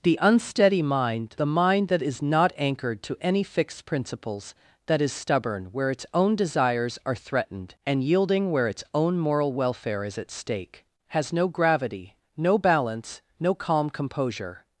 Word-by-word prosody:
The 170 Hz, -2 st, +4 dB
unsteady 200 Hz, -2 st, +5 dB
mind, 120 Hz, -6 st, -1 dB
the 150 Hz, -, 0 dB
mind 180 Hz, +6 st, +3 dB
that 180 Hz, -2 st, +2 dB
is 140 Hz, -2 st, -4 dB
not 155 Hz, +5 st, +4 dB
anchored 135 Hz, -, -3 dB
to -, -, -6 dB
any 185 Hz, +4 st, +2 dB
fixed 165 Hz, -4 st, -4 dB
principles, 110 Hz, -8 st, -6 dB, 0.3 s
that 160 Hz, -2 st, +3 dB
is 145 Hz, -3 st, 0 dB
stubborn 115 Hz, -, -1 dB
where 135 Hz, +8 st, -2 dB
its 130 Hz, -, -8 dB
own 190 Hz, +6 st, +3 dB
desires 125 Hz, -, 0 dB
are 130 Hz, -, -1 dB
threatened, 95 Hz, -3 st, -5 dB
and 135 Hz, -1 st, +1 dB
yielding 195 Hz, +5 st, +2 dB
where 135 Hz, -7 st, +2 dB
its 100 Hz, -, -6 dB
own 170 Hz, +4 st, +2 dB
moral 145 Hz, -3 st, +1 dB
welfare 125 Hz, -6 st, -2 dB
is 105 Hz, -1 st, -8 dB
at -, -, -8 dB
stake, -, -, -8 dB, 0.2 s
has 150 Hz, -5 st, -2 dB
no 175 Hz, +2 st, +2 dB
gravity, 130 Hz, -, 0 dB, 0.2 s
no 175 Hz, +6 st, +3 dB
balance, 140 Hz, -, +1 dB, 0.2 s
no 180 Hz, +3 st, +2 dB
calm 155 Hz, -5 st, 0 dB
composure. 130 Hz, -, -5 dB
145 Hz, 160 wpm, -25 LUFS, 120-175 Hz, 0.3 s, unsteady